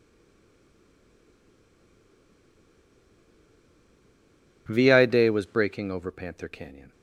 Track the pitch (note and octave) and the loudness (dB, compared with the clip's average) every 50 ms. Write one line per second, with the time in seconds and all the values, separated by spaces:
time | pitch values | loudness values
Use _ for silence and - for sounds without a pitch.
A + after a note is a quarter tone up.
0 | _ _ _ _ _ _ _ _ _ _ _ _ _ _ _ _ _ _ _ _ | _ _ _ _ _ _ _ _ _ _ _ _ _ _ _ _ _ _ _ _
1 | _ _ _ _ _ _ _ _ _ _ _ _ _ _ _ _ _ G#2+ F#2+ _ | _ _ _ _ _ _ _ _ _ _ _ _ _ _ _ _ _ _ _ _
2 | _ _ _ _ _ _ _ _ _ _ _ _ _ _ _ _ _ _ _ _ | _ _ _ _ _ _ _ _ _ _ _ _ _ _ _ _ _ _ _ _
3 | _ _ _ _ _ _ _ _ _ _ _ E3+ E3+ _ _ _ _ _ _ _ | _ _ _ _ _ _ _ _ _ _ _ _ _ _ _ _ _ _ _ _
4 | _ _ _ _ _ _ _ _ _ _ _ _ _ - A2 A#2 B2+ C3+ C3 B2+ | _ _ _ _ _ _ _ _ _ _ _ _ _ -4 -2 2 4 6 6 6
5 | B2+ A#2 A#2+ A#2+ A#2 A2+ G#2+ G#2+ F#2+ - - A#2 G#2 F#2+ - - G#2 F#2+ F#2+ F2+ | 4 4 2 2 2 2 0 -2 -6 -4 -2 -2 -2 -2 -4 -8 -10 -8 -10 -10
6 | E2+ F#2 - - F2+ F2 D#2+ - F2 D#2+ - - E2+ C#2+ C#2 C#2 C2+ C2+ _ _ | -10 -12 -14 -12 -16 -16 -14 -14 -16 -18 -16 -18 -20 -20 -20 -20 -20 -20 _ _